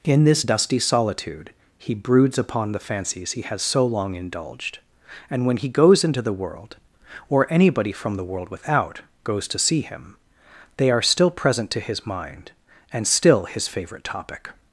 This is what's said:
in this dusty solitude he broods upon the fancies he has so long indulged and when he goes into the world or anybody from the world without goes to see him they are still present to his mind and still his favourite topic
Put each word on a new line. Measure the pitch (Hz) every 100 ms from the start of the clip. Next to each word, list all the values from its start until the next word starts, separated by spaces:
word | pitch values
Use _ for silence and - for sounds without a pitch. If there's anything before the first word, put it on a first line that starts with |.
in | - 143
this | 151 151
dusty | - 110 - 127
solitude | - 123 110 95 - 76 - _ _ _
he | -
broods | 107 123 127 135 131
upon | 120 117 107
the | 104
fancies | - 104 92 92 90
he | 123
has | - 101
so | - 139
long | 127 110 98
indulged | 90 90 85 80 - - - _ _ _ - -
and | 131
when | 123 120
he | 139
goes | 131 165 190
into | 165 135
the | 113
world | 95 90 82 - - _ _ - - -
or | 139 -
anybody | 165 185 127 104
from | - 113
the | 98
world | 90 95 90
without | 92 - 147 98 - _ _
goes | - 104 -
to | -
see | - 160
him | - - - - _ _ _ - - -
they | 131
are | 120
still | - - 175
present | 175 139 120 104
to | 113
his | - 104 -
mind | 95 80 71 - _ _ _ _
and | 123 107
still | - 175 117 87
his | 107 -
favourite | - 87 -
topic | - 95 - - - - _